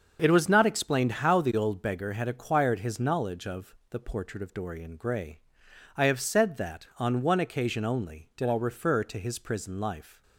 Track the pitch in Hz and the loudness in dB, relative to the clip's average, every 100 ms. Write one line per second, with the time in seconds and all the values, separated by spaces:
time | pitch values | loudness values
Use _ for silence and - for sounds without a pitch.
0 | _ - 156 170 165 202 220 - - 139 | _ 2 6 6 6 6 6 0 0 2
1 | 127 107 151 180 139 110 107 95 107 90 | 2 2 4 4 4 2 0 0 -4 -4
2 | 101 101 120 123 - 156 135 107 117 107 | -4 -4 -4 -6 0 2 4 2 -2 -2
3 | 127 170 104 87 104 92 92 - _ 120 | -2 0 -2 -6 -8 -8 -10 -20 _ -10
4 | - 110 90 101 95 - 90 82 82 80 | -6 -6 -6 -10 -8 -8 -8 -8 -12 -8
5 | 117 120 78 73 _ _ - - - - | -4 -4 -6 -14 _ _ -20 -20 -14 0
6 | 139 131 - 208 220 143 90 80 - - | 2 2 2 2 2 0 -8 -8 -18 -4
7 | 120 123 139 185 160 143 123 113 110 127 | 0 2 2 2 0 -2 -2 -2 -2 -2
8 | 90 78 - - 127 117 120 - 170 123 | -4 -10 -20 -4 0 0 -2 -2 0 0
9 | 107 107 107 117 - 107 92 92 107 82 | 0 -6 -6 -8 -6 -6 -6 -6 -4 -6
10 | - - _ | -14 -20 _